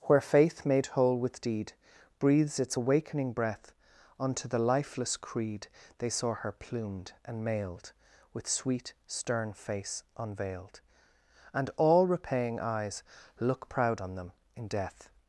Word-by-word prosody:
Where 145 -2 +7
faith 155 +4 +5
made 135 -1 +4
whole 125 -2 +4
with 125 +1 -3
deed 110 -3 -3 0.5
Breathes 145 +1 +5
its 130 0 0
awakening 135 +1 +2
breath 110 -1 -3 0.5
Unto 130 0 -2
the 120 0 0
lifeless 125 +1 +1
creed, 110 -3 -6 0.3
They 120 0 -2
saw 115 +1 0
her 105 - -5
plumed 100 -3 -8
and 115 -2 -7
mailed, 105 -6 -4 0.4
With - - -8
sweet, 125 -1 0
stern 115 -3 -2
face 100 0 -6
unveiled, 95 -4 -7 0.7
And 135 0 -1
all 165 +3 +8
repaying 130 -10 -1
eyes, 110 -3 -3 0.4
look 130 +3 -1
proud 115 -4 +1
on 95 0 -8
them 90 0 -10 0.2
in 115 -3 -9
death. 100 -3 -5
120 Hz, 135 wpm, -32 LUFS, 105-135 Hz, 0.7 s, all